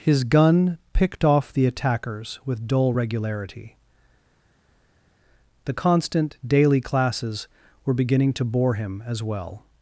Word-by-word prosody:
His 145 -4 +3
gun 160 +6 +4
picked 185 -2 -1
off 145 -3 +3
the 130 -2 +3
attackers 120 -4 -4
with 125 -4 -6
dull 130 -1 +2
regularity. 115 -1 -5 1.9
The 135 - -4
constant, 165 -1 0
daily 140 0 +5
classes 120 -5 -2 0.4
were 135 - +1
beginning 135 +1 +2
to 130 - -3
bore 125 +1 0
him 100 -1 -7
as 120 -2 -6
well. 105 -2 -8
125 Hz, 120 wpm, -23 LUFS, 115-140 Hz, 1.9 s, daily